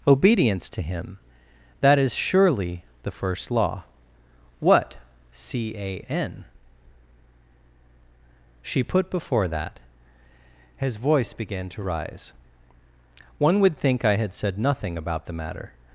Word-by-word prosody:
Obedience 135 - +5
to - - -5
him, 90 +3 -7 0.6
that 140 +1 +7
is 135 -4 +2
surely 105 - +3 0.2
the - - -5
first 95 +4 -4
law. 110 -5 0 0.8
What - - +5 0.4
C 110 - -4
A 95 -2 -7
N - - -4 2.2
she 95 - -1
put 185 +9 0
before 110 - 0
that?" 80 -2 -6 1.0
His 135 -3 -2
voice 130 +1 +1
began 95 -4 -6
to 105 - -9
rise. 85 -10 -6 1.0
"One 170 +8 +4
would 190 -7 +5
think 130 -3 +1
I 105 -2 +4
had 105 -4 -2
said 100 -2 -3
nothing 115 -9 -1
about 80 -1 -5
the 85 - -8
matter. 80 -1 -8
105 Hz, 120 wpm, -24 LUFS, 90-135 Hz, 2.2 s, that